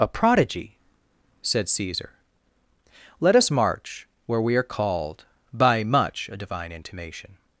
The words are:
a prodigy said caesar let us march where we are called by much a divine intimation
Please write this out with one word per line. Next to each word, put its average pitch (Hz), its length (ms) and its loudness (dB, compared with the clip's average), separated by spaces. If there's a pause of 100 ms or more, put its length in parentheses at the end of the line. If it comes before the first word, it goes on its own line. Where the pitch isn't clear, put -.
a 107 60 2
prodigy 190 680 2 (680)
said 104 260 -2
caesar - 480 -6 (1000)
let 185 160 4
us 247 160 4
march - 560 -2 (180)
where 117 160 0
we 117 140 2
are 123 80 2
called 87 640 -4 (280)
by 117 300 2
much 110 440 0
a 98 100 -12
divine 90 340 -10
intimation 85 640 -14 (240)